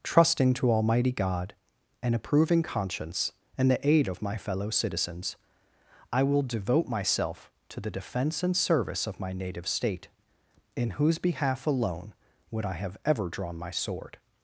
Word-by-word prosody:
Trusting 160 -6 +6
to 125 -2 +2
Almighty 115 +3 +3
God, 95 -4 -2 0.5
an 120 -1 +1
approving 160 +7 +3
conscience, 95 - -2 0.3
and 130 0 +4
the 130 - +1
aid 150 -1 +5
of 95 +1 -6
my 105 +1 -3
fellow 100 +1 -4
citizens, 85 -3 -1 0.7
I 130 +2 +2
will 140 +1 +3
devote 125 +5 +1
myself 105 -7 -1 0.2
to - - -9
the - - -4
defense 150 +8 -3
and 180 0 +1
service 165 -7 +2
of 105 -3 -7
my 95 -1 -4
native 90 -1 -6
State, 100 -7 -1 0.7
in 120 -1 -2
whose 155 +2 +2
behalf 140 -7 -1
alone 115 - -1 0.4
would 110 -1 -4
I 95 - -2
have 95 +2 -6
ever 125 -12 +2
drawn 85 -1 -6
my 85 +1 -8
sword." - - -4
115 Hz, 160 wpm, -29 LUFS, 95-140 Hz, 0.7 s, Trusting